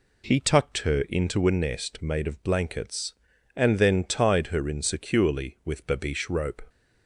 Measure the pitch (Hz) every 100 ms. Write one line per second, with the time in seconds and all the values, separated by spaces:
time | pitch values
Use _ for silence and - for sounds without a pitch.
0 | _ _ - 139 - 151 - - - 73
1 | 69 90 90 104 92 92 78 60 - -
2 | 78 78 76 73 95 92 85 - - -
3 | - _ _ _ _ - 123 101 101 95
4 | 90 - 113 95 80 85 71 73 - -
5 | - 120 87 69 65 _ - 73 - 71
6 | 73 71 - 85 73 - - _ _ _